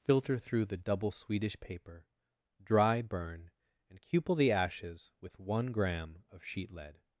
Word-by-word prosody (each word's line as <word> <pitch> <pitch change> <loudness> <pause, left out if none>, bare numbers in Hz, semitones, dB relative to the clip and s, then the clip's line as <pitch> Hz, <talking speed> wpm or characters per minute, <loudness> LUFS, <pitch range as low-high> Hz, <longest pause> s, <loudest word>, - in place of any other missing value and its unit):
Filter 135 -1 +3
through 115 -1 0
the 100 -1 -6
double 100 +3 -1
Swedish 105 0 -4
paper, 85 -2 -14 0.6
dry, 110 +3 +5
burn, 85 -5 -8 0.4
and 95 +1 -24
cupel 175 - +1
the 140 -5 +6
ashes 85 -3 -2
with - - -16
one 110 +6 -2
gram 85 -5 -2
of 95 -4 -21
sheet 95 -1 -7
lead. 75 -4 -15
100 Hz, 150 wpm, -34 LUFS, 85-115 Hz, 0.6 s, the